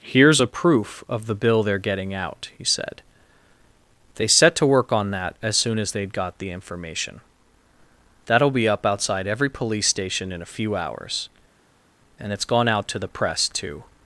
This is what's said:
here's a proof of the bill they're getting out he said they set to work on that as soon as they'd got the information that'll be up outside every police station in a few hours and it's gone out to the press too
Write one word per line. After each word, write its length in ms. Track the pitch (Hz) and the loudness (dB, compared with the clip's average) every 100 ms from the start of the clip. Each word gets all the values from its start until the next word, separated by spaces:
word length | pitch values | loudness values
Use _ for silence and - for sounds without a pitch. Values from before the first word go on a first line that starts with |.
here's 400 | - 131 143 147 | 2 6 8 8
a 80 | 123 | 2
proof 560 | - 175 135 104 - - | 2 4 4 2 -12 -8
of 200 | 117 110 | -8 -4
the 80 | 104 | 0
bill 260 | 117 113 | 2 2
they're 160 | 104 98 | 2 -2
getting 360 | 104 95 95 | -2 -4 -4
out 360 | 95 87 - - | -6 -8 -10 -16
he 100 | - | -8
said 380 | - - - - _ _ _ _ _ _ _ _ _ _ _ - | -4 -4 -4 -12 _ _ _ _ _ _ _ _ _ _ _ -4
they 120 | 110 | 2
set 280 | - 165 - | 6 6 6
to 100 | 143 | 4
work 280 | 135 117 | 4 4
on 180 | 110 101 | 0 0
that 240 | 98 90 - | -4 -6 -4
as 160 | 113 104 | -4 -2
soon 200 | 120 110 | 0 -2
as 140 | 104 | -2
they'd 220 | 104 98 | -4 -6
got 260 | 101 90 - | -4 -6 -6
the 120 | 98 | -10
information 720 | 90 - 87 82 80 - - _ _ _ _ _ _ _ _ _ _ - | -10 -12 -12 -10 -8 -8 -12 _ _ _ _ _ _ _ _ _ _ 0
that'll 260 | 117 143 | 4 4
be 160 | 131 110 | 2 2
up 180 | 104 107 | 2 0
outside 400 | 101 - 98 95 | -2 -2 -4 -4
every 240 | 113 139 | -2 -4
police 380 | - 117 107 - | -4 -4 0 0
station 440 | - 92 - 95 | -2 -4 -6 -6
in 100 | 90 | -10
a 40 | 85 | -10
few 300 | - 107 98 | -6 -4 -2
hours 540 | 78 57 - - - _ _ _ _ _ _ _ _ _ | -4 -8 -10 -10 -10 _ _ _ _ _ _ _ _ _
and 120 | 104 | -8
it's 140 | 101 - | -6 0
gone 220 | 120 117 | 2 2
out 200 | 107 101 | 0 -2
to 100 | 110 | -8
the 80 | 98 | -8
press 400 | - 95 80 - | -2 -2 -2 -4
too 380 | - - 73 - _ | -4 -10 -12 -18 _